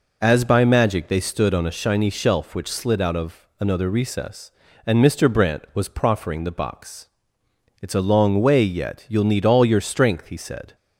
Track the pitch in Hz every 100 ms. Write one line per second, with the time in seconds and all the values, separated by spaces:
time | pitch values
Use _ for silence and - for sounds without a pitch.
0 | _ _ 110 123 120 120 123 123 113 92
1 | - 95 - - 104 90 82 - 113 104
2 | 104 - 123 90 - 90 - - 123 107
3 | 90 85 82 - _ _ 101 90 92 110
4 | 127 - 65 - - _ _ _ - 113
5 | 139 - 143 110 90 73 - - 98 -
6 | 120 107 - 78 85 85 65 - - -
7 | - _ _ _ _ _ _ _ 98 101
8 | 95 104 104 101 123 143 104 87 62 -
9 | - 107 107 101 107 123 120 107 - -
10 | 123 85 - 85 - - - _ _